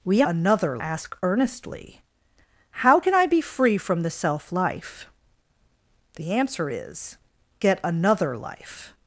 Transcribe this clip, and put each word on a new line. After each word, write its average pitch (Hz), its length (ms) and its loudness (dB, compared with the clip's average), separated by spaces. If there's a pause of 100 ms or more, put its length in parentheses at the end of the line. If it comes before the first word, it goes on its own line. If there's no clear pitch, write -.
We 196 220 2
another 170 520 0
ask 160 460 -8
earnestly: - 760 -2 (720)
How 277 300 6
can 370 160 2
I 370 120 6
be 339 160 2
free 233 360 2
from 170 240 -2
the 165 80 -2
self 151 420 -4
life? - 560 -4 (1080)
The 160 160 -8
answer 214 380 -2
is, - 480 -10 (420)
"Get 190 240 2
another 170 520 0
life." - 580 -14 (120)